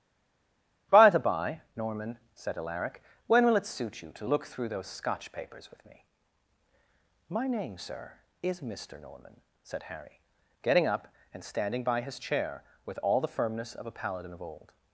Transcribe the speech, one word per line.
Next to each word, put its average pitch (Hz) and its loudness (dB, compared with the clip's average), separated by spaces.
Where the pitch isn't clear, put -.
'By 208 12
the 165 2
by, 107 0
Norman,' 110 -4
said - -6
Alaric, 85 -6
'when 240 6
will 233 6
it 202 0
suit - -8
you 78 -12
to 107 -8
look 143 0
through 120 -6
those 98 -6
Scotch - -6
papers - -12
with - -20
me?' - -20
'My 226 -4
name, 175 -6
sir, - -12
is 180 -2
Mister 104 -10
Norman,' 67 -18
said - -8
Harry, - -14
getting 151 4
up 107 -2
and 101 -14
standing 110 -4
by 120 0
his 131 -10
chair 85 -4
with 98 -10
all 104 2
the 151 0
firmness 113 -4
of 117 -12
a 113 -8
Paladin 92 -8
of 87 -12
old. 78 -14